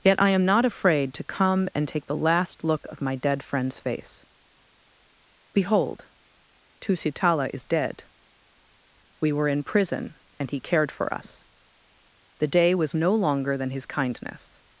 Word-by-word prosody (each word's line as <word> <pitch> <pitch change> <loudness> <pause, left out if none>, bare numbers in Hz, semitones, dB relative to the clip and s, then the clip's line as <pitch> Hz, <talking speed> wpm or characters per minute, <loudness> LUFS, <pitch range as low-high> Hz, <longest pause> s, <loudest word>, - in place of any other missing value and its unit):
Yet 195 0 +6
I 200 0 +6
am 190 -1 +4
not 205 +6 +5
afraid 155 - +2
to - - -5
come 190 -1 +1
and 150 0 0
take 150 -1 -5
the 145 - -2
last 170 +2 +1
look 160 -1 -1
of - - -14
my 135 -1 -1
dead 140 +1 -1
friend's 130 -2 -3
face. 60 - -7 1.3
Behold, 200 +2 +1 0.7
Tusitala 165 -5 +1
is - - -7
dead. - - -2 1.1
We 155 -1 +2
were 150 0 +1
in 145 0 0
prison 195 -2 0 0.2
and 140 - -4
he 140 - -4
cared 155 +1 +1
for - - -3
us. - - -10 0.9
The 150 - +2
day 175 +3 +5
was 165 -4 0
no 170 +5 +3
longer 140 -9 +1
than 130 -1 -3
his 135 0 -5
kindness. 130 -5 -5
155 Hz, 155 wpm, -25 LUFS, 140-185 Hz, 1.3 s, Yet